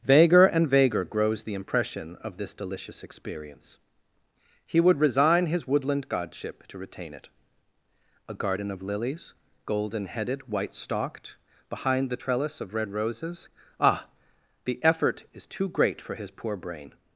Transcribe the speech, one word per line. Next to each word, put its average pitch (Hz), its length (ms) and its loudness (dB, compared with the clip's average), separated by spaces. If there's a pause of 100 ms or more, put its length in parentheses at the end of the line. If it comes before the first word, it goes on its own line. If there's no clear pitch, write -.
Vaguer 165 440 8
and 165 200 2
vaguer 123 380 4
grows 107 380 0
the 110 100 -6
impression 98 680 -4
of 92 140 -8
this 98 180 -8
delicious - 480 -8
experience. 78 760 -12 (880)
He - 140 2
would 170 200 4
resign 151 460 4
his 156 220 -2
woodland 139 420 0
godship 87 600 -6
to - 80 -12
retain 92 360 -10
it. 69 140 -16 (1000)
A 113 40 -8
garden 101 380 -2
of 92 100 -6
lilies, 107 520 -4 (320)
golden 104 400 -2
headed, 120 420 -4
white 104 260 -2
stalked, - 640 -6 (340)
behind 131 400 0
the 123 80 -2
trellis 131 460 -2
of 98 140 -8
red 107 180 -2
roses? 117 560 -4 (320)
Ah! 135 240 4 (600)
the 123 180 -2
effort 156 500 2
is - 140 -16
too - 200 -4
great 135 320 2
for - 160 -8
his 101 140 -8
poor 107 280 -6
brain. 82 400 -10 (180)